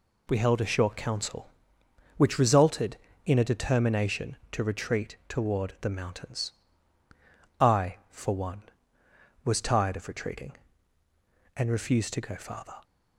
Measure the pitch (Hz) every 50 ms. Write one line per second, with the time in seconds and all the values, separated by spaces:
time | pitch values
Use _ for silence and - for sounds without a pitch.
0 | _ _ _ _ _ - 135 110 113 120 120 117 113 - - - 117 104 - -
1 | - 117 110 107 - - - - - - _ _ _ _ _ _ _ _ _ _
2 | _ _ _ - 151 - - - 135 113 139 143 147 156 - - 117 98 - -
3 | _ _ _ _ _ - 143 123 117 117 120 - - - 131 120 120 117 110 104
4 | 104 101 - - - 120 135 _ - _ - - 110 107 104 - - - 120 107
5 | 101 - - _ _ _ - 135 113 107 104 98 98 95 - _ - 110 98 95
6 | 92 90 90 - - - - - - - _ _ _ _ _ _ _ _ _ _
7 | _ _ - _ _ _ _ _ _ _ _ _ 131 120 110 101 92 90 - -
8 | _ _ _ - - - 101 95 92 90 92 101 - - _ _ _ _ _ _
9 | _ _ _ _ - _ _ _ _ 123 110 - - - 127 110 98 95 95 90
10 | - - 87 - - - - - - 139 - - _ _ _ _ _ _ _ _
11 | _ _ _ _ _ _ _ _ _ _ _ - 123 117 117 110 - - 127 117
12 | 107 - - - 110 - 95 - - - 110 - - - - - - _ _ _
13 | _ _ _